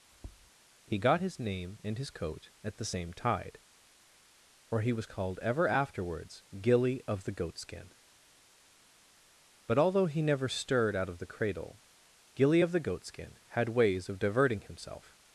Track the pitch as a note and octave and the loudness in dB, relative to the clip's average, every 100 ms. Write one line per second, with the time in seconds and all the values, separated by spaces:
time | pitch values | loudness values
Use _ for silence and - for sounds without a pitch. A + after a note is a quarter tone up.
0 | _ - - - - _ _ _ - G#2 | _ -16 -16 -16 -20 _ _ _ -4 2
1 | A#2+ E3 F#3 - A2+ F#2 F2+ G#2+ G#2 A2 | 4 4 0 -4 -4 -4 -6 -8 -6 -4
2 | C#3 - D#2+ D2 - - - - A2+ F#2 | -6 -6 -6 -6 -14 -10 -10 -6 -6 -4
3 | E2+ - B2 F#2+ - - - _ _ _ | -6 -2 0 0 -4 -16 -20 _ _ _
4 | - _ _ _ _ _ _ A2+ A2+ A2+ | -20 _ _ _ _ _ _ 0 0 -2
5 | G#2+ - F#2+ F#2 G#2+ A#2+ G#2+ A2+ C#3+ - | -4 -4 -4 -2 -2 0 2 2 0 -4
6 | F2 E2 - - - G2+ A2+ B2 B2+ C3 | -6 -6 -10 -20 -16 -2 4 4 4 -2
7 | - G2+ - G#2 E2 - - F2 F#2 - | -4 -4 -4 -6 -6 -6 -14 -14 -16 -20
8 | _ _ _ _ _ _ - _ _ _ | _ _ _ _ _ _ -20 _ _ _
9 | _ _ _ _ _ _ - A#2 F3 G3 | _ _ _ _ _ _ 0 4 4 4
10 | F3+ D3 D3+ C#3 C3 - - C3 A2 G2 | 2 2 2 2 0 -4 0 2 2 0
11 | F#2+ F2 F#2 - G#2+ F#2+ - - - - | -2 -6 -12 -2 -2 -2 -10 -14 -20 -20
12 | _ _ _ - C#3 E3 F3 F3 B2+ F2 | _ _ _ 2 4 6 4 2 0 -4
13 | - - E2 - - - A#2 A#2 A2 F#2 | -6 -14 -14 -16 -6 -2 0 4 4 4
14 | F2+ G2 G#2 A2 C#3 G#2 - E2+ - - | -4 -2 0 4 2 0 -6 -16 -14 -14
15 | - - _ | -16 -20 _